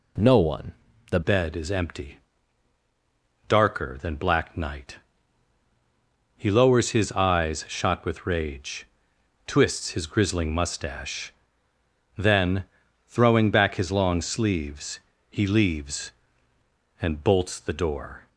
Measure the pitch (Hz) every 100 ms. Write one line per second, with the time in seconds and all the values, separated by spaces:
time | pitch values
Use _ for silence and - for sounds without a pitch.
0 | _ - 113 127 80 65 80 - _ _
1 | _ 90 80 98 80 85 78 95 87 -
2 | 73 - _ _ _ _ _ _ _ _
3 | _ _ _ _ _ 107 107 - 67 65
4 | 87 73 92 82 - - 76 71 - -
5 | _ _ _ _ _ _ _ _ _ _
6 | _ _ _ _ 107 104 131 123 107 117
7 | 98 - 95 87 80 78 - - 98 87
8 | 90 82 - 85 78 69 - - - _
9 | _ _ _ _ - 143 113 - - 101
10 | 82 - 98 87 80 82 87 - 78 69
11 | - - - _ _ _ _ _ _ _
12 | _ - 98 101 90 95 - _ _ _
13 | _ - 120 117 107 110 101 - 90 98
14 | 92 87 - - 107 90 73 73 - -
15 | _ _ _ - 98 107 98 78 69 -
16 | - _ _ _ _ _ _ _ _ _
17 | 85 76 87 95 90 - - 76 85 69
18 | 65 69 _